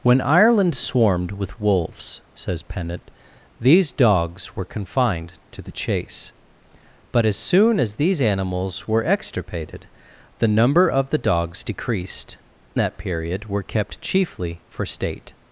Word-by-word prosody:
'When 125 +1 +6
Ireland 180 - +5
swarmed 105 -8 +1
with 100 +2 -7
wolves,' 95 -5 -1
says 85 -2 -5
Pennant, 85 -1 -8 0.5
'these 155 +7 +5
dogs 95 - +1
were 95 - -4
confined 95 -4 -2 0.2
to - - -9
the - - -12
chase; - - -3 0.8
but 120 - +3
as 110 -2 +2
soon 210 +4 +5
as 105 -3 0
these 165 - +1
animals 95 -4 -1
were 110 +1 +1
extirpated, 90 - -3 0.5
the 115 - +3
number 130 +12 +5
of 135 -2 0
the 155 - +2
dogs 85 0 0
decreased, 95 -6 -4 0.4
that - - 0
period 90 +5 -5
were 100 0 -2
kept 105 +2 -4
chiefly 90 - -2
for - - -5
state.' - - -5
105 Hz, 135 wpm, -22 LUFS, 90-135 Hz, 0.8 s, When